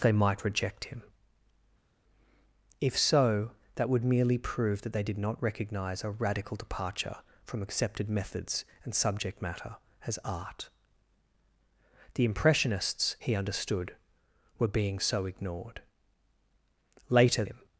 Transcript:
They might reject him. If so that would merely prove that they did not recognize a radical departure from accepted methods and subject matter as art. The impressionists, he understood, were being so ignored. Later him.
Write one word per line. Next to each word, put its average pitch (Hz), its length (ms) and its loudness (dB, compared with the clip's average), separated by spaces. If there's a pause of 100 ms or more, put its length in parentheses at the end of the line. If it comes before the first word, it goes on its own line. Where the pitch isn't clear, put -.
They 117 100 6
might 101 320 4
reject - 420 -2
him. 113 180 -12 (1800)
If 131 180 2
so 117 540 4 (240)
that 123 140 0
would 123 140 4
merely 123 340 4
prove 107 440 0
that 107 120 -6
they 107 100 0
did 104 140 -2
not 104 240 -2
recognize 101 640 -4
a 107 80 -4
radical 104 440 -4
departure - 640 -6 (260)
from 104 200 -6
accepted - 440 -4
methods 95 560 -4 (200)
and 117 100 -8
subject - 480 -2
matter 92 360 -8 (280)
as 107 180 -4
art. - 460 -8 (1400)
The 123 120 4
impressionists, - 920 0
he 117 160 -2
understood, 98 600 -4 (640)
were 117 80 2
being 101 320 -2
so 98 260 0
ignored. 92 560 -8 (1300)
Later 123 340 6
him. - 180 -8 (180)